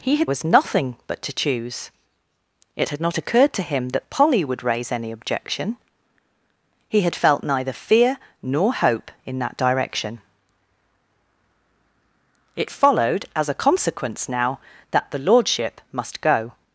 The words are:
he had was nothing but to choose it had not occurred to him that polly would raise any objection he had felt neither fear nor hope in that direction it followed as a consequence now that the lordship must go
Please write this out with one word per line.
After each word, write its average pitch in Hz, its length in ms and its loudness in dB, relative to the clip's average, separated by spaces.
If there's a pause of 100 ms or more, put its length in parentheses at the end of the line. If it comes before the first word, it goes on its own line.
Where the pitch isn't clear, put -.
he 262 140 0
had 294 160 0
was 135 160 -2
nothing 160 520 2 (120)
but - 140 -6
to - 100 -8
choose 120 580 -4 (840)
it - 140 -2
had 147 120 -6
not 170 160 -2
occurred 262 380 2
to 196 80 -4
him 127 260 -4
that - 220 -4
polly 269 340 2
would 127 180 -4
raise 120 280 -2
any 117 200 -4
objection 139 680 -4 (1080)
he 214 140 2
had 175 140 0
felt 151 280 2
neither 131 300 -2
fear 240 460 2 (240)
nor 156 300 0
hope 123 380 0 (140)
in 131 140 -6
that 123 180 -4
direction 127 640 -2 (2250)
it - 140 -4
followed 170 560 2 (100)
as 156 140 0
a 139 60 -2
consequence - 760 -2
now 123 300 -2 (320)
that - 200 0
the 147 80 -6
lordship 175 640 2 (100)
must - 300 -8
go 120 320 2 (220)